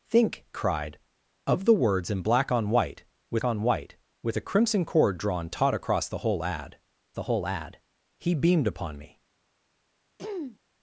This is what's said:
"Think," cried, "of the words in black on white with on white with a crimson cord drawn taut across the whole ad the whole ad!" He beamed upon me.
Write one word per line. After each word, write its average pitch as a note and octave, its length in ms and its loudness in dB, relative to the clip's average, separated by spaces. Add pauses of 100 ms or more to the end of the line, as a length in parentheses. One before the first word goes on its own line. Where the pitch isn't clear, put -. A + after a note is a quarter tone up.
"Think," - 420 2
cried, D2+ 480 -4 (480)
"of F3+ 200 0
the A3+ 80 6
words G#2 360 2
in G2 120 0
black A#2 280 2
on A2+ 200 0
white G#2+ 340 0 (260)
with A#2 140 0
on A#2 200 -2
white F#2 340 -2 (260)
with A#2 140 -2
a G#2+ 60 0
crimson G#3 420 0
cord A2 340 4
drawn F2 320 -2
taut C#3 240 0
across G2 360 -2
the F#2+ 100 -6
whole F#2+ 240 -2
ad D#2 340 -6 (380)
the G2+ 100 -6
whole G#2 220 -2
ad!" D#2+ 320 -6 (400)
He F3 160 0
beamed D#3 320 2
upon D#2+ 320 -6
me. - 200 -18 (1600)